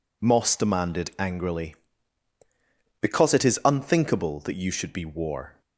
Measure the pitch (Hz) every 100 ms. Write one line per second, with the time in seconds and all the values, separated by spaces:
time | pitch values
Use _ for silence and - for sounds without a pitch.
0 | _ _ 113 120 - - 107 92 87 85
1 | 85 - 95 90 87 82 82 - _ _
2 | _ _ _ _ _ _ _ _ _ _
3 | - - 156 135 131 - 143 139 - 170
4 | 156 101 85 73 - 92 92 - 82 95
5 | 80 78 80 69 65 _ _